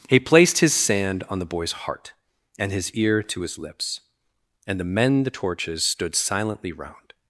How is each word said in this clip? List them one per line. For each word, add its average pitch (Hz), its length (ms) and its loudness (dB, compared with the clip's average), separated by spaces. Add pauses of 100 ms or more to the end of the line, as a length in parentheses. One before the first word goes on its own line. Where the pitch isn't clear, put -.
He 131 120 8
placed 165 400 6
his 156 140 4
sand 95 560 0
on 98 100 -2
the 90 60 -2
boy's 85 260 -4
heart - 420 -10 (460)
and 101 120 -2
his 95 200 -6
ear 107 320 2
to - 180 -8
his - 180 -8
lips, - 420 -10 (680)
and 98 120 -4
the 90 60 -4
men 120 380 2
the 131 80 -2
torches 85 540 -4
stood - 300 -4
silently 101 580 -2
round. - 420 -16 (160)